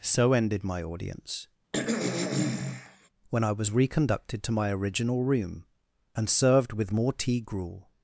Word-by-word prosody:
So 125 -1 +6
ended 110 -5 +1
my 90 -3 -4
audience, 85 +1 -7 1.8
when 115 -2 0
I 105 - +1
was 105 0 -1
reconducted 130 -2 0
to 115 - -1
my 105 -2 0
original 115 +6 -1
room, 105 -11 -2 0.5
and 110 -2 -2
served 130 +1 +6
with 110 -2 -3
more 115 +5 +1
tea 120 -3 -1
gruel. 95 -2 -10
110 Hz, 135 wpm, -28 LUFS, 100-125 Hz, 1.8 s, So